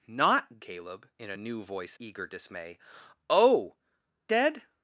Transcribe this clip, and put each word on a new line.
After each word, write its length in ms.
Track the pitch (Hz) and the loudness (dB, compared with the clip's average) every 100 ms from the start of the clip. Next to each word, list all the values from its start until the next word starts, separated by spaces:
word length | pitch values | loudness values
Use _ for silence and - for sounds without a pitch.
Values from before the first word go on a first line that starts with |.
| - | -10
"Not 520 | 117 160 262 - 113 | 2 4 4 0 -18
Caleb 480 | - 87 87 95 _ _ | -14 -12 -12 -14 _ _
in 100 | 107 | -12
a 80 | |
new 300 | 98 110 113 | -8 -6 -8
voice 320 | 95 98 90 - | -6 -8 -8 -12
eager 280 | 113 98 90 | -14 -10 -10
dismay, 520 | 92 - 92 85 85 - - - _ - | -10 -12 -12 -12 -16 -20 -20 -20 _ 2
"Oh! 460 | 170 247 202 90 _ _ _ _ _ - | 6 6 4 0 _ _ _ _ _ 0
dead?" 380 | 226 285 294 _ _ | 2 2 -2 _ _